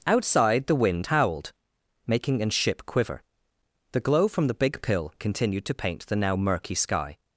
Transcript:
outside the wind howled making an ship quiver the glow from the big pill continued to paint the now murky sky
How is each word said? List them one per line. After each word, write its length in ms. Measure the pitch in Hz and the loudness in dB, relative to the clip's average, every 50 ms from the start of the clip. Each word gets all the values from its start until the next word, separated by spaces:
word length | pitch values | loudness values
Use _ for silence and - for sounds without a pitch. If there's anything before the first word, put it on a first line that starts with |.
| _ | _
outside 600 | 160 202 247 233 - - 160 117 107 113 131 135 | 2 2 2 2 2 2 4 4 4 2 0 2
the 80 | - 160 | 2 2
wind 320 | 135 117 98 87 85 87 | 4 4 2 2 0 -2
howled 460 | - 156 151 135 95 82 73 - - _ _ _ _ _ _ _ _ _ _ _ | 0 2 2 2 2 0 -4 -10 -14 _ _ _ _ _ _ _ _ _ _ _
making 340 | - 117 120 - 139 135 113 | -2 -2 0 0 -2 -2 0
an 100 | 107 110 | 0 -2
ship 360 | - - - 120 - - - | -2 0 0 0 -2 -2 -10
quiver 360 | - - 131 113 - 71 - _ _ _ _ _ _ _ _ _ _ _ _ _ _ | -2 0 0 0 0 -4 -12 _ _ _ _ _ _ _ _ _ _ _ _ _ _
the 80 | - 127 | -4 -2
glow 280 | - 131 143 156 190 214 | 0 2 2 2 2 2
from 200 | - - 156 127 | 2 0 0 0
the 60 | 113 | 2
big 260 | _ 135 139 - - | _ 0 0 0 -4
pill 320 | - - 104 90 78 73 _ _ | -2 0 0 0 -2 -6 _ _
continued 480 | - 107 98 - 123 107 95 98 98 | -4 -4 -2 0 0 0 0 -2 -4
to 80 | - 131 | -6 -8
paint 320 | - - 95 85 - - | -4 -4 -6 -6 -6 -6
the 100 | - 104 | -4 -2
now 200 | 104 101 95 95 | 0 0 0 0
murky 380 | 95 98 98 92 82 - - 90 | 0 0 0 0 -2 -4 -6 -4
sky 440 | - - - 101 85 71 71 73 _ _ _ _ | -4 -2 -2 -2 -4 -4 -6 -12 _ _ _ _